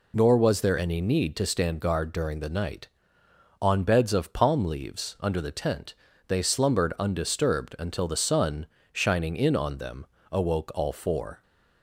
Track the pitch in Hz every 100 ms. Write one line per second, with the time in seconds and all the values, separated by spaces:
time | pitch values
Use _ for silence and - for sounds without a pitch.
0 | _ 110 113 120 113 104 98 82 87 85
1 | 92 156 87 - 95 - 87 80 87 80
2 | 80 82 78 76 76 87 90 55 - _
3 | _ _ _ _ _ _ 98 98 90 117
4 | 113 101 - - 123 156 87 73 60 50
5 | - - 101 90 73 - 160 - - -
6 | _ _ _ 92 90 - 135 107 85 -
7 | 101 85 78 - 147 78 62 - 87 -
8 | 87 - - 156 104 76 78 _ _ -
9 | - 90 80 82 143 117 71 62 64 62
10 | - _ _ 95 87 80 - - 73 -
11 | 92 78 53 - _ _ _ _